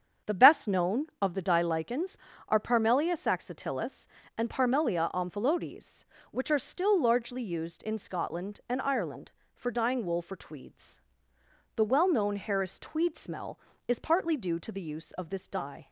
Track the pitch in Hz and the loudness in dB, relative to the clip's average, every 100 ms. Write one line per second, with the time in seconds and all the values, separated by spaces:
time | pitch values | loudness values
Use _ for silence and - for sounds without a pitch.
0 | _ _ - 190 262 320 - 190 175 233 | _ _ -6 8 8 8 2 2 2 0
1 | 311 _ 190 180 180 170 175 160 160 254 | -2 _ -2 0 2 2 2 0 0 -2
2 | 370 - - - - 214 - 240 220 254 | -4 -6 -16 -20 0 0 4 2 4 4
3 | 330 349 240 185 - 165 170 131 208 - | 2 0 -2 -2 -4 -6 -4 -2 -4 -6
4 | - - - - 226 - 247 262 311 170 | -10 -16 -12 -4 -4 2 2 4 2 0
5 | 165 185 180 208 233 330 160 92 - - | 0 -2 -4 0 0 0 -4 -8 -10 -12
6 | - - - - - 294 - - 381 392 | -14 -20 -8 -6 0 0 0 -2 2 4
7 | 240 240 233 247 220 170 165 - - 220 | 4 2 0 -8 -4 -2 -4 -6 -4 -4
8 | - 180 151 170 190 208 - 254 - 262 | -4 -4 -2 -4 -6 -10 -6 -4 0 -2
9 | 165 127 156 _ _ _ 247 220 233 262 | -2 -6 -14 _ _ _ -4 0 0 0
10 | 185 170 - 185 - 143 135 - - - | 0 -2 -2 -12 -10 -12 -12 -14 -14 -14
11 | _ _ _ _ _ _ _ - 214 269 | _ _ _ _ _ _ _ 0 4 4
12 | 370 269 208 202 202 196 185 - - 302 | 4 4 2 -2 -2 0 0 -6 -6 0
13 | 339 - - 151 101 - _ _ - 240 | 0 -2 -8 -6 -8 -10 _ _ -2 -2
14 | - 349 330 302 185 165 - 196 165 151 | 2 0 0 -2 -2 -4 -4 -8 -6 -8
15 | - - 160 196 - 196 139 143 147 | -8 -10 -6 -6 -4 -6 -6 -10 -16